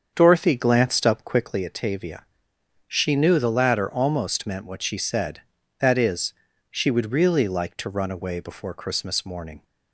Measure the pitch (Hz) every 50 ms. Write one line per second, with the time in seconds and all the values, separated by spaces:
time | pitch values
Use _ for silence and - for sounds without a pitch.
0 | _ _ _ - 170 170 175 170 - 180 139 120 - 120 120 120 127 127 - -
1 | - 117 107 - _ - - 123 - - - 98 92 82 _ - - 107 98 98
2 | 95 82 80 - _ _ _ _ _ _ _ _ _ _ _ _ _ _ - -
3 | - 160 143 139 147 170 180 151 120 117 113 123 127 127 120 104 98 - - 123
4 | 131 143 156 143 104 - - - - 107 95 95 98 90 95 - - - 110 95
5 | - - - 113 92 78 80 - _ _ _ _ _ _ _ _ - 131 123 127
6 | 120 104 87 85 - - _ _ _ _ _ _ _ _ - - - 147 120 117
7 | 113 110 117 147 180 180 170 156 117 98 92 90 87 87 _ - - 104 98 101
8 | 95 95 95 85 92 92 90 87 85 - - - - 95 87 - - 98 92 -
9 | - 95 90 - - 95 90 87 82 80 76 78 _ _ _ _ _ _